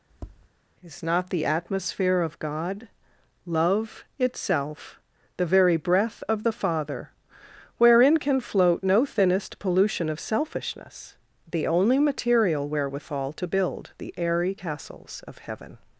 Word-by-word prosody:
Is 165 -4 -14
not 175 +3 0
the 170 -5 -1
atmosphere 185 +3 0
of 165 -3 -3
God, 170 +9 -5 0.6
love 180 +7 0 0.2
itself, 150 - -2 0.4
the 180 - 0
very 180 0 +5
breath 185 +7 0
of 220 -1 -1
the 230 - +1
Father, 155 -7 -3 0.7
wherein 240 +6 +7
can 275 -3 0
float 180 -5 +2
no 200 +8 +4
thinnest 190 -5 0
pollution 185 -3 +1
of 155 - -5
selfishness, 300 +8 -5 0.3
the 165 -2 -2
only 195 +10 +3
material 235 - +2
wherewithal 140 -1 -4
to 180 - -5
build 190 +1 -2
the - - -9
airy 175 +2 0
castles 165 -6 -9
of - - -14
heaven? - - -11
180 Hz, 125 wpm, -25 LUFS, 160-215 Hz, 0.7 s, wherein